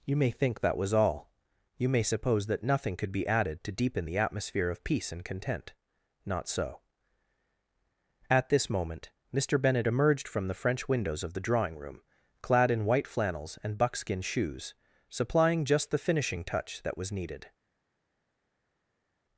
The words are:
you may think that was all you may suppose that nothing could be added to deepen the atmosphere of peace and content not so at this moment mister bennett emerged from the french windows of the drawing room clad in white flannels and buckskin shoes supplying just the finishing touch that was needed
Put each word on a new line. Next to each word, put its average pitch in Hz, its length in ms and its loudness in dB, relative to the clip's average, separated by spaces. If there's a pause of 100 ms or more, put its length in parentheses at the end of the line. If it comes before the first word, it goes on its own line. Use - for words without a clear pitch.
you 139 100 0
may 139 160 4
think 123 300 0
that 90 160 2
was 98 160 0
all 98 380 2 (460)
you 127 120 0
may 123 140 2
suppose 107 440 0
that 107 160 -2
nothing 135 340 0
could 101 140 -4
be 98 160 -2
added 101 360 0
to - 80 -6
deepen 101 360 -2
the 85 140 -2
atmosphere 101 500 0
of 87 140 -6
peace - 300 -2
and 85 100 -10
content - 500 -6 (520)
not 92 240 -4
so 69 320 -4 (1500)
at 131 200 4
this 139 200 2
moment 82 420 -4 (220)
mister 135 240 2
bennett 127 300 4
emerged 139 400 2
from 95 200 -2
the 92 80 -2
french - 340 -2
windows 92 340 0
of 85 100 -6
the 95 80 -4
drawing 98 360 0
room 71 240 -12 (400)
clad 123 300 4
in 113 140 2
white 123 220 2
flannels 85 560 -2
and 107 140 -4
buckskin 104 440 0
shoes 78 540 -4 (340)
supplying 165 560 2
just 147 260 2
the - 80 0
finishing 139 440 -2
touch - 400 -6
that - 140 -4
was 92 140 -6
needed 87 380 -6 (1900)